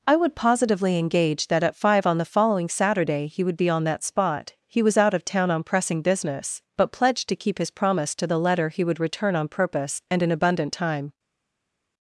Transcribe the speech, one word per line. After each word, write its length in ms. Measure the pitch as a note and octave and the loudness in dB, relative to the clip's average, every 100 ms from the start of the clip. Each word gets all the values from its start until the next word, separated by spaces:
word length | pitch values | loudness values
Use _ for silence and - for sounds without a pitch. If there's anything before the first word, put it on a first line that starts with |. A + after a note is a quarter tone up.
| - | 4
I 80 | |
would 200 | D#4 E4+ | 2 2
positively 600 | - A#3 B3 A#3 F#3+ F#3+ F3 | 0 0 2 2 2 2 0
engage 500 | E3 F3 D#3+ D3+ - | 0 2 2 0 -2
that 160 | E3 | 0
at 120 | E3 | 0
five 320 | - G#3 G#3 F#3 | 0 2 4 2
on 100 | E3 | 0
the 80 | |
following 440 | E3 G#3 A3+ G3 E3+ | 0 2 2 2 -2
Saturday 580 | - G3 G3+ D#3+ D3 D3 | -2 0 2 0 -2 -4
he 160 | - | -4
would 140 | F#3 E3+ | -4 0
be 120 | F3 | 0
on 140 | D#3+ | 2
that 200 | D#3+ D#3 | 0 -4
spot. 500 | - - F#3 D3 - _ _ | -4 -2 0 -2 -8 _ _
He 140 | A#3 | 2
was 160 | G#3+ G#3+ | 4 4
out 160 | G#3 | 2
of 100 | F#3 | 2
town 280 | - G3 F3+ | -2 -2 0
on 100 | E3 | 0
pressing 400 | - F#3+ - E3 | 0 -2 -2 -2
business; 640 | E3 F#3+ D#3+ C#3 - - _ | 0 -2 -4 -6 -10 -12 _
but 160 | - F#3+ | -2 -2
pledged 380 | - B3+ B3 - | 2 0 0 -4
to 60 | |
keep 240 | F#3 G#3+ F3+ | -4 -4 -4
his 100 | E3+ | -6
promise 460 | - G3 F#3 D3 | -2 0 0 -4
to 100 | - | -6
the 140 | E3+ E3 | -2 0
letter 300 | F3 F3 D#3+ | 0 0 -2
he 140 | E3+ | -2
would 160 | E3+ D#3+ | -2 0
return 360 | D#3+ - G#3 | -4 -2 -2
on 120 | E3+ D3+ | -2 -4
purpose 540 | - F3+ D3 C#3+ - _ | -2 -2 -2 -4 -8 _
and 140 | F3+ | 0
in 80 | E3+ | 0
abundant 420 | D#3+ F3 F3 D3 | 2 0 0 -4
time. 400 | - E3+ D3+ C#3+ _ _ _ _ _ _ _ _ _ | -4 -4 -4 -8 _ _ _ _ _ _ _ _ _